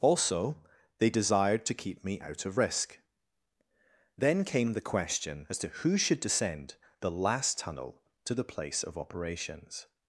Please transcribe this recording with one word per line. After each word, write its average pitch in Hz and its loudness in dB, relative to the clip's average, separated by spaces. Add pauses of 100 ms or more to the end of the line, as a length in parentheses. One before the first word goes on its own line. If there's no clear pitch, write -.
Also 131 2 (400)
they 113 4
desired 104 4
to 120 -2
keep - -8
me 95 -4
out - -8
of 98 0
risk. - 0 (1160)
Then 165 4
came 120 2
the 104 -2
question 82 -2
as 92 -6
to - -4
who 185 0
should 170 2
descend 82 -2 (260)
the 92 0
last 98 0
tunnel 65 -8 (220)
to 120 -2
the 123 -2
place - -6
of 80 -8
operations. 85 -8 (220)